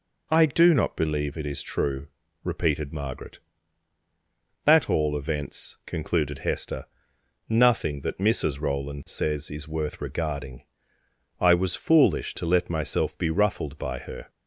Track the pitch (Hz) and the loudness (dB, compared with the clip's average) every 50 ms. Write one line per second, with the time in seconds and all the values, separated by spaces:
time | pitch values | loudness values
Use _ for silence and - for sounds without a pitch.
0 | _ _ _ _ _ _ 156 165 160 147 - 170 170 175 160 123 82 - _ - | _ _ _ _ _ _ 4 4 4 4 6 6 6 6 6 4 2 0 _ 0
1 | 80 78 76 76 76 71 69 80 76 73 71 - - - - - 78 71 69 67 | 0 0 2 0 -2 -2 -4 -4 -4 -4 -4 -6 -8 -6 -2 0 0 0 0 -4
2 | 69 - _ _ _ _ _ _ _ 90 80 - 90 82 73 71 76 69 76 76 | -8 -12 _ _ _ _ _ _ _ -6 -4 0 0 0 2 0 -4 -6 -4 -6
3 | 71 67 64 - - - - - _ _ _ _ _ _ _ _ _ _ _ _ | -4 -6 -6 -8 -10 -14 -14 -18 _ _ _ _ _ _ _ _ _ _ _ _
4 | _ _ _ _ _ _ _ _ _ _ _ _ _ 147 156 160 - - 92 80 | _ _ _ _ _ _ _ _ _ _ _ _ _ 4 4 4 4 2 0 2
5 | 76 76 73 73 69 76 76 73 71 - - - - - - _ _ - - 82 | 2 0 -2 -2 -2 -2 -2 -2 -2 -6 -6 -8 -8 -8 -10 _ _ -6 -6 -6
6 | 80 - - 85 76 67 73 73 - 85 76 - - - 73 67 - _ _ _ | -2 0 0 0 0 0 -4 -4 -2 -2 -2 -2 -4 -6 -6 -8 -8 _ _ _
7 | _ _ _ _ _ _ _ _ _ - 113 113 123 123 113 - - 80 73 69 | _ _ _ _ _ _ _ _ _ -2 2 4 4 4 4 2 -2 -4 -4 -2
8 | 69 80 - - 95 107 110 - - 80 69 71 73 71 69 69 69 69 71 71 | -4 -4 -2 0 0 0 2 2 0 -2 -2 0 -2 -2 -2 -2 -4 -6 -6 -8
9 | 71 - - - 82 78 76 73 71 - 76 76 73 76 78 80 76 73 - - | -8 -8 -4 -2 0 0 0 -2 -4 -6 -8 -8 -8 -6 -4 -4 -4 -4 -4 -6
10 | 71 69 67 - 80 78 73 71 67 67 64 62 - _ _ _ _ _ _ _ | -8 -6 -4 -4 -2 -2 -4 -6 -8 -10 -12 -14 -16 _ _ _ _ _ _ _
11 | _ _ _ _ _ _ _ _ - 87 87 87 95 90 - - - - 165 160 | _ _ _ _ _ _ _ _ 4 4 4 4 2 -2 -2 -8 0 4 6 6
12 | 135 101 76 69 67 - - - 90 82 90 87 - - 85 78 76 - - 87 | 6 6 4 -2 -6 -6 -6 -4 0 2 2 2 2 0 -4 -2 -2 -2 0 0
13 | 80 76 - _ 87 80 80 90 104 101 - - 82 73 67 - 71 65 65 62 | 0 0 -2 _ -2 0 2 2 2 2 0 -4 -6 -6 -6 -6 -6 -6 -4 -6
14 | - - 65 60 - - _ _ _ | -8 -8 -8 -10 -10 -14 _ _ _